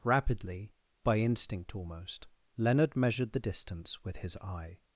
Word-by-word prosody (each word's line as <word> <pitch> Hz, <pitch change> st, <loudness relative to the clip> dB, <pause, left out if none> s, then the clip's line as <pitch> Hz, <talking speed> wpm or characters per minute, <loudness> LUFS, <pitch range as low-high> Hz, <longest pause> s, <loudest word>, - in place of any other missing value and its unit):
Rapidly, 105 Hz, -6 st, +1 dB, 0.3 s
by 115 Hz, -2 st, +5 dB
instinct 110 Hz, -5 st, +1 dB
almost, 90 Hz, -1 st, -9 dB, 0.3 s
Leonard 130 Hz, +7 st, +5 dB
measured 125 Hz, -2 st, +2 dB
the 135 Hz, -, +1 dB
distance 90 Hz, -6 st, -3 dB
with 95 Hz, -, -8 dB
his 90 Hz, -2 st, -1 dB
eye. 90 Hz, -1 st, -10 dB
105 Hz, 135 wpm, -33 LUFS, 90-120 Hz, 0.3 s, by